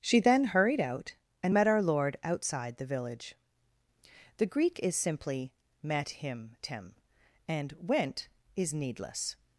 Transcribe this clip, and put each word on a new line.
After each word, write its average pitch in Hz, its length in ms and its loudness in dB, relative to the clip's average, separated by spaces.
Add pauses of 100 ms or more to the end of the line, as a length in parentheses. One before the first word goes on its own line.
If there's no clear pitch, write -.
She - 180 6
then 247 260 6
hurried 214 360 4
out, 131 320 -4 (300)
and 185 120 2
met 208 140 6
our 214 140 4
Lord 147 420 2
outside 131 540 -4
the 135 80 -6
village. 123 500 -6 (1000)
The 214 80 2
Greek 320 340 0
is 180 160 0
simply, 139 560 -4 (320)
met 147 260 -2
Him;" 117 520 -10
tim 98 340 -10 (520)
and' 147 320 -4
went" 175 500 -2 (260)
is 170 180 -2
needless. 127 640 -6 (240)